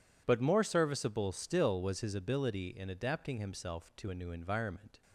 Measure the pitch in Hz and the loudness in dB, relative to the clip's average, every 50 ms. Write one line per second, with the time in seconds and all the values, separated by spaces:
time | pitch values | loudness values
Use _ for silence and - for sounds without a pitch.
0 | _ _ _ _ _ - 123 113 123 147 185 220 208 - - 170 165 147 143 - | _ _ _ _ _ 4 4 6 6 4 4 4 4 4 4 4 4 4 0 -2
1 | - 123 104 113 101 95 90 - - - 170 185 165 117 95 92 90 95 95 - | -2 -2 0 0 0 0 -2 -4 -6 0 2 4 4 4 4 2 0 0 0 0
2 | - 107 98 101 90 104 131 143 139 123 101 98 92 90 87 92 95 95 92 90 | -2 -2 -2 -2 -2 0 0 0 0 0 0 -2 -4 -6 -6 -8 -8 -8 -6 -4
3 | 117 127 151 160 - 151 131 110 104 98 90 - - 90 82 85 - - _ - | -2 -2 -2 -4 -4 -6 -4 -4 -4 -6 -6 -6 -6 -6 -6 -6 -8 -12 _ -8
4 | - 101 90 90 90 87 85 85 85 90 101 110 113 107 87 90 - 107 - - | -6 -6 -6 -4 -6 -6 -6 -6 -4 -2 -2 -2 -2 -2 -4 -8 -12 -18 -20 -20
5 | _ _ | _ _